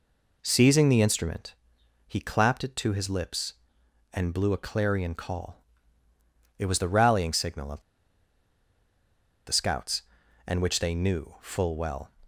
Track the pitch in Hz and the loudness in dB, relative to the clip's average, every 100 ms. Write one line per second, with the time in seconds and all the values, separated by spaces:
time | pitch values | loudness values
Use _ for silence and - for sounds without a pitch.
0 | _ _ _ _ - - 127 147 147 120 | _ _ _ _ -2 6 6 8 6 6
1 | 104 - 82 87 - _ _ _ _ _ | 4 2 -4 -6 -12 _ _ _ _ _
2 | _ 104 - - 110 127 131 - 113 101 | _ -8 -2 2 2 2 -8 -4 -2 -2
3 | 98 95 82 - - - _ _ _ _ | -4 -4 -6 -8 -10 -12 _ _ _ _
4 | _ - 87 90 101 95 - 110 104 98 | _ -4 -4 0 -2 -2 -4 -2 0 -2
5 | 87 82 - 90 87 - _ _ _ _ | -4 -8 -8 -10 -10 -18 _ _ _ _
6 | _ _ _ _ _ _ 98 92 87 104 | _ _ _ _ _ _ -2 0 2 4
7 | 120 107 82 - 87 80 71 73 _ _ | 6 4 0 -2 -4 -8 -10 -12 _ _
8 | _ _ _ _ _ _ _ _ _ _ | _ _ _ _ _ _ _ _ _ _
9 | _ _ _ _ - - 101 67 - - | _ _ _ _ -4 -2 0 -4 -4 -8
10 | _ _ _ _ - 90 90 - 87 85 | _ _ _ _ -4 -2 0 0 -2 0
11 | 92 87 67 - - - 90 78 80 67 | 0 0 -6 -18 -8 -2 -2 -2 -6 -8
12 | 65 _ | -12 _